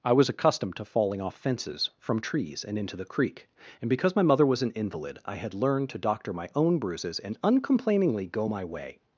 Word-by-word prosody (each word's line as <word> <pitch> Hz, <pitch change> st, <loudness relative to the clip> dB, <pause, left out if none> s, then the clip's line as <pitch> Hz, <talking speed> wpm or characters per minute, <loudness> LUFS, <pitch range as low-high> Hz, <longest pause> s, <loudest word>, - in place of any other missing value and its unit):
I 120 Hz, -, +4 dB
was 135 Hz, 0 st, +7 dB
accustomed 125 Hz, -, +1 dB
to 110 Hz, -, -8 dB
falling 100 Hz, -2 st, 0 dB
off 95 Hz, -1 st, -5 dB
fences, 130 Hz, -4 st, -2 dB
from 110 Hz, -, -1 dB
trees, -, -, -3 dB
and 105 Hz, -, -6 dB
into 100 Hz, -4 st, -5 dB
the 95 Hz, -, -7 dB
creek, -, -, -2 dB, 0.3 s
and 115 Hz, -, -3 dB
because 180 Hz, +9 st, +2 dB
my 205 Hz, -, +5 dB
mother 150 Hz, -2 st, +7 dB
was 130 Hz, -1 st, +2 dB
an 120 Hz, -, 0 dB
invalid 105 Hz, -3 st, -6 dB
I -, -, -7 dB
had -, -, -7 dB
learned 135 Hz, +5 st, 0 dB
to -, -, -8 dB
doctor 105 Hz, -3 st, -2 dB
my 85 Hz, 0 st, -8 dB
own 165 Hz, +3 st, +4 dB
bruises 85 Hz, -, -4 dB
and 105 Hz, +3 st, -8 dB
uncomplainingly 210 Hz, -, +3 dB
go 110 Hz, +4 st, -3 dB
my 105 Hz, -3 st, -3 dB
way. 85 Hz, -2 st, -10 dB
115 Hz, 215 wpm, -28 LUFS, 100-145 Hz, 0.3 s, was